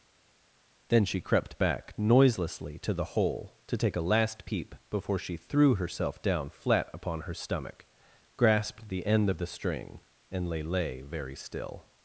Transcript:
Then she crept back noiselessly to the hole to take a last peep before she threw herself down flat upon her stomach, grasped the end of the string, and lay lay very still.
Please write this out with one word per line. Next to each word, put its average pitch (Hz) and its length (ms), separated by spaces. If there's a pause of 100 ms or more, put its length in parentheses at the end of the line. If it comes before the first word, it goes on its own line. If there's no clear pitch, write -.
(880)
Then 113 160
she 95 160
crept - 380
back 82 400
noiselessly 104 800
to 104 140
the 82 220
hole 80 400 (100)
to - 100
take 110 200
a 85 60
last 107 440
peep 85 320 (140)
before 101 280
she 85 200
threw 139 380
herself 87 460
down 80 280
flat 110 420
upon 82 300
her 85 120
stomach, - 520 (500)
grasped 107 540
the 92 160
end 104 240
of 92 100
the 85 100
string, 65 540 (300)
and 92 160
lay 80 160
lay 78 380
very 69 340
still. - 560 (140)